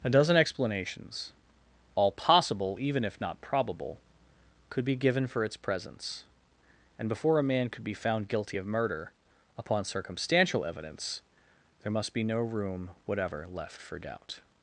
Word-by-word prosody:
A 125 - +1
dozen 145 +6 +7
explanations, 125 - +1 0.6
all 100 +6 +5
possible 100 - +5
even 135 -3 0
if 100 - -6
not - - -4
probable, - - -2 0.7
could 130 - -2
be 135 +2 +1
given 130 0 +3
for 120 -2 -1
its 110 - -4
presence, - - -5 0.7
and 110 - -4
before 155 +9 +3
a 150 - +4
man 130 -2 +2
could - - -11
be 105 - -4
found 110 +1 -1
guilty 105 -1 -2
of 95 -1 -3
murder 115 +2 -2 0.5
upon 105 -2 -1
circumstantial 130 - +2
evidence, 80 -2 -6 0.6
there 105 - -4
must 110 -1 -1
be 115 - -1
no 110 +1 0
room 100 -6 -3 0.2
whatever 90 -6 -3
left 90 - -10
for - - -11
doubt. - - -11
110 Hz, 150 wpm, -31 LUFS, 100-130 Hz, 0.7 s, dozen